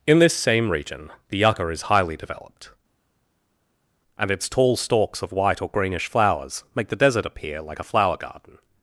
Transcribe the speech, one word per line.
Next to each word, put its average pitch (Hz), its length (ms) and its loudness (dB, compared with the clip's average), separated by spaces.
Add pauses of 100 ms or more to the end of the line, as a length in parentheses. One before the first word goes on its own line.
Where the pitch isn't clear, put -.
In 151 100 8
this 170 160 6
same 113 380 0
region 76 420 -6 (180)
the 98 100 -4
yucca 101 280 2
is 82 240 -6
highly 92 240 4
developed, - 560 -16 (1500)
and 101 140 -2
its - 160 -4
tall 127 260 2
stalks - 480 -2
of 90 80 -10
white 98 320 0
or 90 60 -6
greenish 92 400 -4
flowers 90 560 0 (100)
make 117 140 -4
the 107 80 -4
desert 113 280 2
appear 76 360 -8
like 78 180 -12
a - 60 -10
flower 95 340 2
garden. - 400 -16 (240)